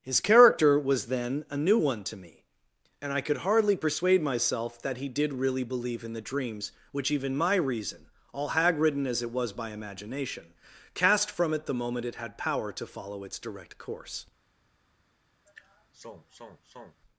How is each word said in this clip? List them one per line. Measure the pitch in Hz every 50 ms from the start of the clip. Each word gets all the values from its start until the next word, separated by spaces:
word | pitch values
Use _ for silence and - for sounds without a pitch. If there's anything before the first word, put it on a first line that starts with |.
His | _ 135 131 -
character | - - 214 240 247 226 - - 156 147 143 147
was | 143 135 139 120 98
then | 110 131 123 123 120 131 147 147 _
a | 147
new | 143 147 175 220
one | 233 165 139 120 107 98
to | - 113
me, | 98 92 82 - - _ _ _ _ _ _ _ _ _ _ _ _
and | 143 143
I | 139 139
could | 131 - 147 -
hardly | 147 185 214 226 214 208 202
persuade | - - 156 - - 180 185 185 185
myself | 156 143 127 120 - - 135 117 117 117 - -
that | - 135 127
he | 127 135 135
did | 120 143 151 147 135
really | 127 131 131 131 131 127
believe | 113 127 123 120 123 120 113 113
in | 113 113
the | 113
dreams | 107 - 131 139 131 120 110 104 104 - - _ - _ -
which | 143 139 -
even | 151 139 131 135 135
my | 143 165 180 202
reason, | 190 151 131 123 110 104 - - - - - _ _ _ _
all | - 139 147 131
hag | 123 160 165 175 170
ridden | 147 156 156 139 143 139
as | 131 120 110
it | 120 117
was | 117 127 123 110
by | 95 117 113 110
imagination, | 107 107 107 104 98 98 104 107 127 143 139 - - 120 - - _ _ - - - - - - _
cast | - 180 185 208 202 - -
from | - - 175 156 156
it | 156 -
the | - 131
moment | 120 120 123 123 123 117
it | 120 -
had | - 117 113 -
power | - - 160 147 131 110 104
to | 98 - 120
follow | - - 113 95 101 101 101 98
its | 95 - -
direct | - 117 101 98 87 - -
course. | _ - - 113 80 - - - - - _ _ _ _ _ _ _ _ _ _ _ _ _ _ _ _ _ _ _ _ _ _ _ _ _ _ - _ _ _ _ _ _ _ - - 117 104 85 73 _ _ - 120 110 87 _ _ _ - - 107 87 78 _ _ _ _